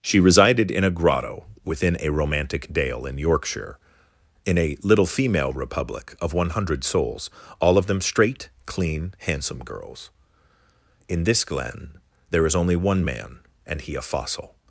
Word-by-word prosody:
She 105 Hz, -, +4 dB
resided 95 Hz, +4 st, +7 dB
in 95 Hz, -, 0 dB
a 95 Hz, -, +5 dB
grotto 85 Hz, -2 st, 0 dB, 0.2 s
within 85 Hz, +2 st, 0 dB
a 75 Hz, -, -2 dB
romantic 75 Hz, 0 st, -2 dB
dale -, -, -2 dB
in 70 Hz, 0 st, -8 dB
Yorkshire, 80 Hz, +1 st, -2 dB, 0.7 s
in 90 Hz, -, +2 dB
a 80 Hz, -4 st, +1 dB
"little 100 Hz, -1 st, +5 dB
female 90 Hz, -, 0 dB
republic" 65 Hz, -, -7 dB
of -, -, -4 dB
one 90 Hz, 0 st, 0 dB
hundred 85 Hz, -8 st, -3 dB
souls, -, -, -2 dB, 0.3 s
all 90 Hz, +3 st, +5 dB
of 100 Hz, -, +4 dB
them 95 Hz, -1 st, -1 dB
"straight, 110 Hz, +7 st, +1 dB, 0.2 s
clean, 85 Hz, 0 st, -4 dB
handsome -, -, -4 dB
girls." 60 Hz, -, -14 dB, 1.0 s
In 85 Hz, -1 st, -3 dB
this 115 Hz, +4 st, +3 dB
glen 70 Hz, -2 st, -8 dB, 0.3 s
there 80 Hz, -1 st, +3 dB
is 80 Hz, -, +1 dB
only 90 Hz, 0 st, +2 dB
one 95 Hz, 0 st, +1 dB
man, -, -, -7 dB, 0.3 s
and -, -, -5 dB
he -, -, -10 dB
a -, -, -5 dB
fossil. -, -, -6 dB
85 Hz, 160 wpm, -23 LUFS, 75-95 Hz, 1.0 s, resided